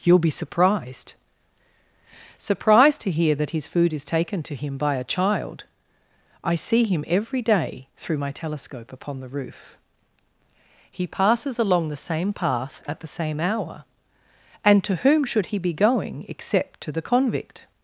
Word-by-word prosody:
"You'll 175 +1 +7
be 165 -2 +2
surprised 175 - 0 1.2
surprised 220 +9 +5
to 195 - -1
hear 160 -2 +2
that 150 0 -3
his 155 -3 -3
food 170 -2 +2
is 150 -3 -4
taken 165 +4 -1
to 150 0 -7
him 140 0 -6
by 145 +1 0
a 130 - -3
child. 190 +10 -1 0.8
I 170 - +1
see 230 +8 +2
him 180 -8 -1
every 225 +9 0
day 180 - 0
through 155 - -3
my 140 0 -3
telescope 140 -6 -8
upon 135 +1 -9
the 130 - -10
roof. 135 -1 -10 1.1
He 180 - -4
passes 230 - +1
along 180 -7 +2
the 150 - -6
same 170 +7 -1
path 130 -7 -3
at 145 - -6
the 160 - -9
same 155 0 -3
hour, 210 +6 -3 0.8
and 205 -2 +6
to 190 -3 0
whom 285 - +4
should 215 -6 0
he 210 - -2
be 180 -2 -2
going 215 +10 +1
except - - -2
to 150 - -5
the 165 - -2
convict?" 245 +4 -1
170 Hz, 160 wpm, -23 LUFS, 150-205 Hz, 1.2 s, You'll